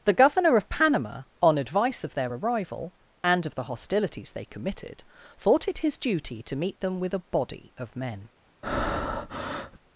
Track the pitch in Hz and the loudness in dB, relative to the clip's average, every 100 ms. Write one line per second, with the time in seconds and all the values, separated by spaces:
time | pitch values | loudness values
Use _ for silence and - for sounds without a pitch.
0 | - 196 277 370 349 233 - - 311 240 | 2 6 6 8 4 4 2 0 2 2
1 | 107 123 - _ 165 151 127 180 247 - | -2 -8 -16 _ 4 4 0 0 2 0
2 | 151 - 123 123 214 240 180 117 165 _ | -2 -2 -4 -2 -2 -2 -4 -8 -10 _
3 | _ _ 175 180 160 - 120 120 - 202 | _ _ 2 2 0 -6 -6 -6 0 0
4 | 196 - 98 110 110 - 143 - - - | 0 -4 -8 -8 -10 -6 -6 -6 -12 -16
5 | - - - - 196 311 - - 311 - | -20 -20 -20 -2 4 4 2 0 0 0
6 | 254 175 - 110 - 135 180 - 190 185 | 0 -2 -4 -10 -6 -4 -4 -4 -4 -2
7 | 180 190 - 160 127 - - - 123 123 | -2 -4 -2 -2 -2 -8 -16 -12 -10 -6
8 | 127 101 104 _ _ _ - - - - | -8 -8 -14 _ _ _ -6 -2 -2 -2
9 | - - - - - - - - _ | -4 -6 -8 -10 -8 -10 -12 -20 _